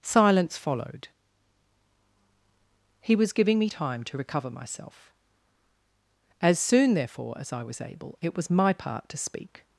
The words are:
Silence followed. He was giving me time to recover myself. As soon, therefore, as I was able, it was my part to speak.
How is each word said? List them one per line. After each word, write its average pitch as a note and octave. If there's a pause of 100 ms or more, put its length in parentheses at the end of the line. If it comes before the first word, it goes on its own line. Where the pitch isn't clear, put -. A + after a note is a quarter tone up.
Silence G3
followed. C3+ (1900)
He -
was G#3
giving A3
me G#3+
time B2+
to -
recover C3+
myself. - (1300)
As E3+
soon, B3+
therefore, A#2+
as -
I A#2+
was A#2
able, -
it E3+
was E3
my F#3+
part -
to -
speak. - (140)